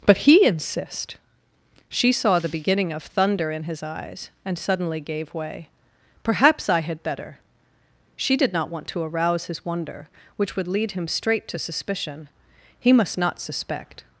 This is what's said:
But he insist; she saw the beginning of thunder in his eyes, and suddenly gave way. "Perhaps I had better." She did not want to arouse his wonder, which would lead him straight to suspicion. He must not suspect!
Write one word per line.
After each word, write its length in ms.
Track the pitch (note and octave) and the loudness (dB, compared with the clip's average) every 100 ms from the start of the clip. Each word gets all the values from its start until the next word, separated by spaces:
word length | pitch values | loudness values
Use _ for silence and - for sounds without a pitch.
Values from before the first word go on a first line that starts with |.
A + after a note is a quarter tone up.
But 120 | - G3 | 6 6
he 280 | - E4+ | 8 8
insist; 720 | D#4+ D#3+ - - D#3+ - - - _ _ _ _ _ _ _ | 8 4 -4 -6 -8 -10 -12 -14 _ _ _ _ _ _ _
she 220 | - B3 | 0 0
saw 280 | B3 A3+ F3+ | 2 2 2
the 100 | D#3+ | 2
beginning 420 | D#3+ D3+ F#3+ F3+ | -2 0 0 0
of 120 | D#3 | -4
thunder 480 | - - G3 G3 D#3 | -4 0 2 2 -2
in 140 | D#3 | -4
his 180 | D3+ D#3+ | -6 -6
eyes, 480 | D#3 D#3+ - - - _ | -6 -8 -10 -12 -16 _
and 140 | G3 F3 | -6 -4
suddenly 420 | - F#3 F3 D#3+ | -2 -2 0 -4
gave 340 | D3+ D#3 D#3 | -4 -6 -6
way. 360 | E3 D#3 E3+ D#3+ _ _ _ _ _ | -8 -8 -10 -14 _ _ _ _ _
"Perhaps 460 | - F3 B3+ - - | -2 4 4 4 0
I 120 | E3+ | 0
had 220 | D#3 D#3+ | 0 -6
better." 360 | E3 C#3 - C#3+ _ _ _ _ _ _ _ | -6 -8 -10 -16 _ _ _ _ _ _ _
She 220 | - - C4+ | -8 -2 2
did 160 | B3 | 2
not 160 | F3+ D3+ | 0 -4
want 180 | E3 - | -6 -6
to 160 | F3 | -6
arouse 420 | D#3+ E3 E3+ E3+ | -4 0 0 0
his 200 | - E3 | -4 -8
wonder, 440 | F3 E3+ D3+ A#2+ D#3 - - - | -4 -4 -6 -10 -16 -20 -18 -4
which 180 | G3+ | -2
would 120 | - F3 | -2 -2
lead 240 | G3+ G#3+ | -2 -2
him 160 | F#3 E3 | -4 -4
straight 400 | - A3+ A3+ - | -2 0 0 -2
to 100 | D#3 | -10
suspicion. 680 | - - - G3 - D3 D3 _ _ _ _ _ | -8 -8 -6 -6 -6 -10 -16 _ _ _ _ _
He 140 | B3 | 6
must 240 | B3+ G3 - | 6 4 0
not 220 | F3+ - | -2 -2
suspect! 640 | - - - C#3+ - - _ _ | -10 -8 -6 -8 -8 -20 _ _